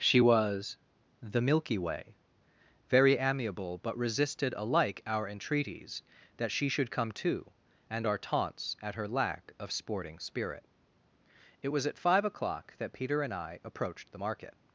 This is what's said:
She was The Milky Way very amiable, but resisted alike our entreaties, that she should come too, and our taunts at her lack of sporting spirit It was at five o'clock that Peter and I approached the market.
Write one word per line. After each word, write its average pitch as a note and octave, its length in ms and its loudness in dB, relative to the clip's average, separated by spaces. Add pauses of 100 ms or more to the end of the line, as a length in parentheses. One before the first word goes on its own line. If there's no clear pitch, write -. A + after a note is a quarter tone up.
She - 160 6
was A2 600 4 (440)
The A#2 200 0
Milky C3+ 360 2
Way E2+ 380 -4 (720)
very C3+ 300 8
amiable, G#2 600 -2
but - 180 -4
resisted A#2+ 600 0
alike A#2 500 0
our G#2+ 220 -2
entreaties, - 720 -4 (360)
that A2+ 120 0
she C#3 180 0
should C3 220 0
come A2+ 220 -2
too, - 400 -2 (360)
and A2+ 160 -4
our G#2 140 2
taunts - 640 -2
at G#2 140 -6
her G#2+ 120 -4
lack G#2+ 520 -2
of G2+ 100 -8
sporting E2+ 480 -6
spirit F#2+ 460 -8 (1000)
It C3+ 60 -4
was C#3+ 180 0
at - 140 -4
five F#3+ 260 4
o'clock F2+ 520 -4
that G#2+ 160 -6
Peter C#3+ 300 -2
and A#2+ 120 -4
I E2+ 300 -8
approached - 480 -6
the F#2+ 100 -10
market. G#2 340 -6 (200)